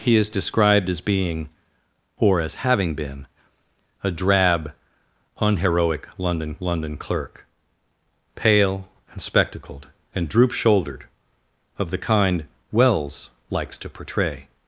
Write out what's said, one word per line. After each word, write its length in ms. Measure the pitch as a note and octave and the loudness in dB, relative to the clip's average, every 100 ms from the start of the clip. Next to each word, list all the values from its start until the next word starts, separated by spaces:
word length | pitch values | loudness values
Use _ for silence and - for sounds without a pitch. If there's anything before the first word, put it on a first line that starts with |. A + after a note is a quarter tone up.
He 140 | B2+ | 4
is 160 | A2+ G#2 | 4 4
described 580 | G2 - - G#2 G#2 F#2 | -2 -2 2 4 4 2
as 100 | F2 | -4
being, 500 | - G2 F2+ D#2+ D2+ _ _ _ _ _ _ _ | -2 -2 -2 -4 -8 _ _ _ _ _ _ _
or 240 | G#2+ F#2 | 2 2
as 240 | D#2+ - | -2 -4
having 300 | B2+ A#2+ F2+ | 0 0 0
been, 320 | D2 C#2+ C#2 C2 _ _ _ _ _ _ _ | -4 -6 -10 -16 _ _ _ _ _ _ _
a 60 | G2 | -6
drab, 640 | E2 F#2 G2 F#2 E2+ D2+ - _ _ _ _ _ - | -2 2 4 4 2 -4 -14 _ _ _ _ _ -2
unheroic 680 | G#2 G2 F#2 E2+ E2+ D2+ - - | 0 2 2 2 0 -2 -8 -6
London 380 | F#2 E2+ D#2 D2+ | -4 -2 -4 -6
London 380 | F2+ E2+ D#2 D2+ | -4 -4 -4 -8
clerk, 500 | - E2+ C#2 - _ _ _ _ _ _ _ _ _ - | -4 -4 -4 -16 _ _ _ _ _ _ _ _ _ -2
pale 540 | A2+ G#2 G2 F#2+ F#2 _ _ | 2 4 2 -2 -10 _ _
and 80 | F#2+ | -12
spectacled 680 | - G#2+ F2+ - - C#2+ - _ _ | 0 0 0 -6 -14 -16 -16 _ _
and 140 | F#2+ D#2+ | -4 0
droop 240 | G#2 B2 | 4 2
shouldered, 540 | - A#2 G#2 D2 C2 - _ _ _ _ _ _ - | 2 2 2 0 -10 -18 _ _ _ _ _ _ -8
of 140 | F2+ | -6
the 60 | F2+ | -4
kind 460 | - A2 F#2+ F2+ D2 _ _ | 0 2 2 0 -6 _ _
Wells 580 | G#2+ B2+ F2+ C#2+ - - _ _ | 2 2 2 -4 -10 -18 _ _
likes 280 | F2 D#2 - | -4 -4 -10
to 120 | F2 | -14
portray. 600 | - D#2+ - F2 C#2 - _ | -14 -6 -2 -2 -4 -16 _